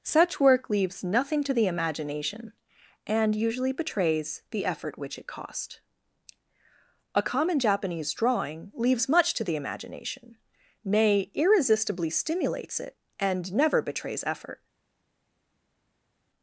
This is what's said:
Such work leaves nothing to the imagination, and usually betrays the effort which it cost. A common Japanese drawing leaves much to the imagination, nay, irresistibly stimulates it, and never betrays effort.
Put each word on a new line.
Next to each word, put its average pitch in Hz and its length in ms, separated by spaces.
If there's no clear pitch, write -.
Such - 360
work 262 300
leaves 196 340
nothing 269 400
to 277 100
the 226 140
imagination, 160 840
and 214 300
usually 233 360
betrays 160 720
the 175 140
effort - 320
which 139 200
it - 100
cost. - 520
A 208 80
common 311 380
Japanese 196 520
drawing 170 640
leaves 247 360
much 330 260
to - 80
the 170 120
imagination, - 800
nay, 208 520
irresistibly 220 760
stimulates 294 680
it, - 160
and 185 340
never 226 280
betrays - 420
effort. - 380